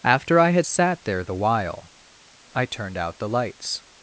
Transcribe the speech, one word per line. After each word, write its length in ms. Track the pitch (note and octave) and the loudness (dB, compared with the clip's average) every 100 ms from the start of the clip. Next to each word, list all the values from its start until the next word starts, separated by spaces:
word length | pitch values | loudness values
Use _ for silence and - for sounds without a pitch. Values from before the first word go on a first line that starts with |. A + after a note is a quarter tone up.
After 360 | A#2+ C3+ - E3+ | 4 2 4 4
I 100 | E3+ | 6
had 180 | F3 | 4
sat 400 | E3+ - F3+ F3 | 0 0 0 0
there 200 | - F#2 | -4 -4
the 100 | F2+ | -4
while, 560 | F#2 G#2 A2+ F2+ - - _ _ _ - _ - | -2 0 0 -2 -8 -16 _ _ _ -20 _ -8
I 100 | C3+ | -4
turned 320 | B2+ - G2+ F#2 | -4 -6 -8 -6
out 220 | E2+ - | -6 -6
the 100 | G#2+ | -4
lights. 540 | A#2+ A2+ - - - - - | -2 -4 -8 -10 -10 -12 -20